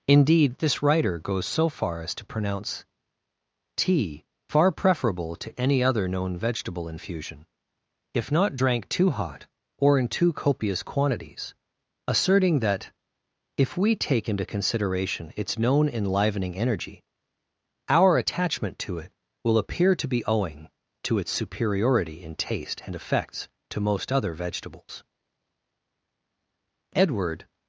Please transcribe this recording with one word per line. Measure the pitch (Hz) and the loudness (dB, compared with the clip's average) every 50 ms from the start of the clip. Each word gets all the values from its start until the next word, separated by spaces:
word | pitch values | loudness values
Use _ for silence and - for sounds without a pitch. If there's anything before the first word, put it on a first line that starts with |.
| _ | _
Indeed, | - 143 147 139 139 165 165 151 127 123 _ | 6 6 8 8 6 6 6 4 2 2 _
this | 160 147 - - | -2 -2 -2 0
writer | 147 143 151 165 135 101 87 82 | 2 2 2 4 2 0 -2 -2
goes | - - 98 95 - | -2 -2 -2 -2 -2
so | - - - 160 160 | -2 0 0 0 0
far | - - 113 92 85 82 | 0 -2 -4 -2 -2 -4
as | 82 - - | -6 -8 -10
to | - - | -10 -12
pronounce | - - 110 104 101 98 98 101 - - - - _ _ _ _ _ _ _ _ _ _ _ _ _ _ _ _ _ _ | -8 -4 -2 -2 0 -2 -4 -6 -8 -10 -12 -14 _ _ _ _ _ _ _ _ _ _ _ _ _ _ _ _ _ _
Tea | - - - 185 156 107 82 76 76 _ _ _ _ _ | -4 0 2 2 2 2 -2 -6 -12 _ _ _ _ _
far | _ - 151 170 190 | _ 2 4 4 4
preferable | - - - 190 180 - - 113 90 90 82 80 85 | 2 2 2 2 2 4 0 -2 0 -2 -4 -6 -6
to | - - - - | -8 -10 -12 -4
any | - 123 135 143 131 | -2 0 2 2 4
other | 123 131 123 113 95 92 | 2 2 2 2 0 0
known | 92 92 92 92 90 | 0 -2 -2 -2 -2
vegetable | 85 104 120 117 - - - 85 90 82 82 | -2 -2 -2 -2 -4 -6 -6 -6 -4 -6 -6
infusion, | 80 78 - - 85 80 76 - 80 76 78 _ _ _ _ _ _ _ _ _ _ _ _ _ - | -8 -8 -8 -8 -8 -8 -8 -10 -14 -16 -20 _ _ _ _ _ _ _ _ _ _ _ _ _ -4
if | 123 110 - | -4 -2 0
not | 143 160 190 208 151 | 2 2 2 0 0
drank | 120 131 131 123 120 - _ | 0 2 2 2 0 -2 _
too | - - 185 190 | 0 2 2 2
hot | 127 110 90 78 73 - - _ _ _ _ _ _ _ | 2 0 -4 -6 -6 -14 -18 _ _ _ _ _ _ _
or | 139 143 143 | 2 4 4
in | 135 123 120 | 4 2 -2
too | - - 175 175 | 0 2 2 2
copious | 156 - - 143 135 _ 113 101 95 - | 0 2 0 0 0 _ -2 -2 -2 -4
quantities, | - - - 139 143 143 123 90 - 73 - - - - - _ _ _ _ _ _ _ _ _ _ - | -6 -6 -2 0 0 0 0 -2 -6 -14 -14 -14 -16 -16 -16 _ _ _ _ _ _ _ _ _ _ -2
asserting | - - - - 190 196 185 180 165 131 | -2 0 2 4 4 4 4 4 4 4
that | 110 104 98 95 - - _ _ _ _ _ _ _ _ _ _ _ _ _ | 2 2 0 -2 -4 -14 _ _ _ _ _ _ _ _ _ _ _ _ _
"if | - 135 - - 175 | 0 0 2 2 0
we | 196 220 226 | 2 2 2
take | 214 - - 139 117 - - | 0 0 0 0 0 2 0
into | 101 98 - | -2 -2 -2
consideration | - - 101 98 - - 104 104 95 92 92 95 92 - - 82 78 - | -4 -4 -4 -2 -2 -2 0 0 0 0 0 -2 -2 -4 -8 -10 -10 -6
its | - 98 - - 113 | -6 -6 -4 -2 0
known | 113 123 139 147 151 147 | 0 2 2 2 2 2
enlivening | 131 113 101 98 95 98 104 110 101 104 95 90 87 | 0 -2 -2 0 2 2 2 2 2 0 -4 -2 -2
energy, | 92 117 127 110 85 - - 80 - _ _ _ _ _ _ _ _ _ _ _ _ _ _ _ _ _ - | -2 -2 0 -2 -2 -4 -12 -14 -18 _ _ _ _ _ _ _ _ _ _ _ _ _ _ _ _ _ 2
our | 135 160 185 190 165 131 | 4 6 6 6 4 4
attachment | 110 - - - 180 - - - - 95 - - | 0 0 -2 -2 -2 -2 -2 -2 -4 -6 -4 -6
to | - - 90 82 | -6 -6 -4 -6
it | 78 92 _ _ _ _ _ _ _ | -6 -10 _ _ _ _ _ _ _
will | 117 110 110 | 2 2 2
appear | 101 - - - 175 190 185 | 2 0 0 2 4 2 4
to | - - 131 | 2 -2 -2
be | 127 120 - | -2 -2 0
owing | - 113 110 98 82 76 73 78 - _ _ _ _ _ _ - | 0 0 0 0 -2 -6 -12 -18 -18 _ _ _ _ _ _ -2
to | - 117 104 | 0 0 0
its | 87 - | 0 -2
superiority | - - 110 - - - 120 107 101 98 107 127 131 110 87 78 78 82 82 | -4 -6 -6 -8 -4 -2 -2 0 0 2 2 2 2 2 0 -2 -8 -12 -12
in | 80 80 | -12 -8
taste | - - - 113 87 73 - - - - | -8 -4 -4 -4 -4 -4 -8 -10 -10 -8
and | - 87 | -8 -8
effects | 85 - - 139 120 - - - - - _ _ _ _ _ | -8 -4 -2 -2 -2 -2 -4 -12 -14 -14 _ _ _ _ _
to | - 107 | -4 -2
most | 101 104 104 95 - - | 0 0 0 -2 -2 -2
other | 139 135 110 90 80 | -2 -2 -2 -2 -4
vegetables." | 78 87 90 87 - - 80 - - _ - - - _ _ _ _ _ _ _ _ _ _ _ _ _ _ _ _ _ _ _ _ _ _ _ _ _ _ _ _ _ _ _ _ _ _ _ _ _ _ _ | -4 -6 -6 -6 -8 -12 -12 -14 -14 _ -18 -18 -18 _ _ _ _ _ _ _ _ _ _ _ _ _ _ _ _ _ _ _ _ _ _ _ _ _ _ _ _ _ _ _ _ _ _ _ _ _ _ _
Edward | 147 190 170 131 101 92 85 80 80 - _ _ _ _ | 2 2 2 2 0 0 -2 -2 -6 -10 _ _ _ _